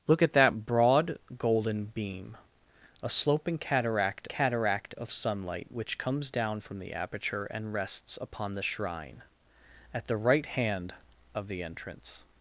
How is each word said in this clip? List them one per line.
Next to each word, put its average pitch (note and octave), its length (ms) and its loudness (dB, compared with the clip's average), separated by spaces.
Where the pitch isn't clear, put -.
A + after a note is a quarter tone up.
Look D#3+ 140 6
at D#3+ 120 6
that A#2 320 6
broad, B2+ 520 6
golden A2 560 2
beam G2+ 420 -6
a A#2+ 60 -4
sloping D3+ 480 0
cataract A2+ 680 0
cataract A#2 720 0
of A#2 140 -6
sunlight F#2+ 580 -2
which A#2+ 280 -6
comes C#3 340 -2
down G#2+ 300 -2
from G2+ 180 -10
the F#2 140 -10
aperture G2+ 520 -4
and A2 280 -6
rests - 480 -4
upon G2+ 340 -6
the G2 80 -4
shrine, E2+ 600 -6
at A#2 140 -6
the A#2 100 0
right B2 280 4
hand G2+ 480 -2
of G2+ 140 -4
the F2+ 140 -4
entrance!" - 600 -10